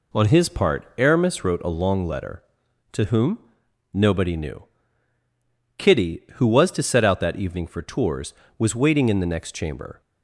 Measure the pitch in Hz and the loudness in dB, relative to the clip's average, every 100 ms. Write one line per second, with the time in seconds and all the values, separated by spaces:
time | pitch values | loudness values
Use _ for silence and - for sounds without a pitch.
0 | _ 107 107 165 170 - 87 71 - - | _ 0 4 4 2 -2 -2 -2 -8 -2
1 | 135 165 180 - 92 87 87 82 92 98 | 2 2 0 -2 -4 -2 -4 -2 0 0
2 | 87 69 50 - _ _ _ _ _ - | -2 -6 -8 -14 _ _ _ _ _ -4
3 | 107 113 131 220 _ _ _ _ _ 98 | 0 2 0 -2 _ _ _ _ _ 0
4 | 104 92 90 82 73 - - _ _ _ | 2 2 -2 -4 -8 -12 -20 _ _ _
5 | _ _ _ _ _ _ _ - - 151 | _ _ _ _ _ _ _ -2 4 4
6 | 87 82 _ - 120 120 185 - - 127 | 2 -6 _ -2 2 4 2 0 0 2
7 | 107 92 85 - 92 87 82 87 - - | 2 2 -2 -4 -6 -6 -8 -10 -8 -4
8 | 101 67 - _ _ _ 110 117 147 151 | -2 -4 -10 _ _ _ -2 0 0 2
9 | 123 98 87 82 - - 80 67 - - | 2 0 -2 -4 -8 -10 -8 -8 -14 -18
10 | _ _ | _ _